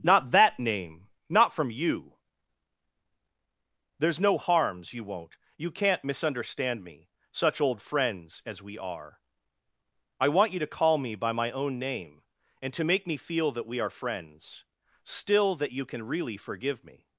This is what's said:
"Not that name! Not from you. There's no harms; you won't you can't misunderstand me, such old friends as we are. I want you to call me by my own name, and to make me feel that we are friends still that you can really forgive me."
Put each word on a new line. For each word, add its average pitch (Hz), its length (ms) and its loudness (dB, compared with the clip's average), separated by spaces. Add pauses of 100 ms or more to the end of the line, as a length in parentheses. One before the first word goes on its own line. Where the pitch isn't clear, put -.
"Not 160 280 6
that 208 280 6
name! 95 480 -2 (220)
Not 202 240 4
from 139 180 -2
you. 127 480 -4 (1800)
There's 165 220 0
no 156 180 4
harms; 117 560 0
you 117 100 -8
won't 92 320 -10 (220)
you 170 120 -6
can't 196 360 0
misunderstand 127 760 -4
me, 82 280 -18 (220)
such - 280 0
old 131 220 2
friends 110 640 -2
as 98 160 -10
we 101 160 -12
are. 80 420 -10 (1000)
I 139 120 4
want 180 220 4
you 180 80 -4
to 156 60 0
call 160 300 4
me 123 200 -4
by 113 160 0
my 117 200 -2
own 135 260 -4
name, 98 440 -8 (400)
and 131 100 -6
to - 100 -4
make 180 240 0
me 165 120 -2
feel 160 340 0
that 117 140 -4
we 120 120 -4
are 107 120 0
friends 85 760 -8 (400)
still 202 520 2
that 139 160 -4
you 131 120 -4
can 120 220 -8
really 135 300 -4
forgive 117 480 -6
me." 73 220 -20 (120)